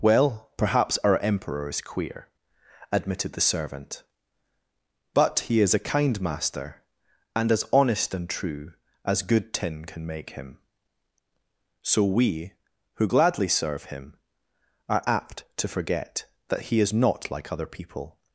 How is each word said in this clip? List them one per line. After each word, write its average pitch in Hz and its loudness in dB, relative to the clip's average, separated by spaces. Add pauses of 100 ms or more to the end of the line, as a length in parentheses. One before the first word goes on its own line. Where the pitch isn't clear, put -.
"Well, 113 4
perhaps 113 2
our 98 6
Emperor 73 -2
is 73 -6
queer," - -8 (640)
admitted 95 -2
the - -2
servant; 73 -6 (1120)
"but 147 2
he 113 2
is 98 4
a - -2
kind 143 0
master 76 -6 (520)
and 113 2
as 110 2
honest 127 2
and 87 -6
true 78 -6 (320)
as 101 0
good 113 2
tin 80 -6
can 80 -10
make 80 -8
him; 67 -12 (1200)
so 104 2
we, 95 0 (440)
who 110 2
gladly 123 2
serve - -4
him, 69 -12 (720)
are 107 2
apt - -2 (120)
to - -4
forget - -4 (240)
that - -2
he 110 2
is 104 2
not 113 0
like 76 -8
other 80 -6
people." - -12 (140)